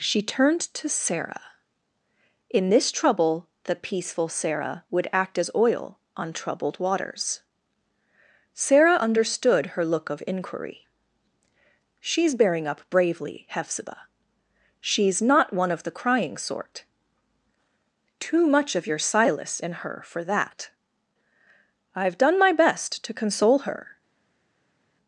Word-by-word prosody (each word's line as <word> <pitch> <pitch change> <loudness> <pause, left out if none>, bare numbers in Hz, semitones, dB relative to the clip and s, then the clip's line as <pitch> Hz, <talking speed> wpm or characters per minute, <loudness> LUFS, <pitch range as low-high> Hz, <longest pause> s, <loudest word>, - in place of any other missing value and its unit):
She 210 - +1
turned 280 - +2
to 310 - -5
Sarah. - - -2 1.1
In 190 - +1
this 250 +9 +5
trouble 170 - +1 0.2
the 175 - -2
peaceful 175 -4 -5
Sarah 165 +1 -4
would 180 0 -1
act 190 -1 -1
as 175 - 0
oil 230 +1 +1 0.2
on 165 -1 -8
troubled 145 - -5
waters. 185 +1 -3 1.1
Sarah 315 +5 +6
understood 225 - +2
her 170 - 0
look 160 -2 -2
of 145 - -7
inquiry. 185 0 -8 1.1
"She's 330 -3 +1
bearing 180 -10 +2
up 145 0 -5
bravely, 175 -2 -1
Hephzibah. - - -7 0.7
She's 195 -2 +1
not 275 -1 +4
one 185 -1 0
of 170 -1 -4
the 170 - -9
crying 250 +1 0
sort. - - -8 1.3
Too 330 +1 +2
much 290 -2 +3
of 180 -3 -3
your 155 0 -2
Silas 215 -1 +1
in 170 0 -8
her - - -9
for 170 0 -8
that. 200 +3 -3 1.2
I've 185 -1 -2
done 315 +8 +4
my 385 -1 +7
best 325 -1 +2
to 225 - -8
console 215 +5 +3
her." - - -9
190 Hz, 120 wpm, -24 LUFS, 170-255 Hz, 1.3 s, my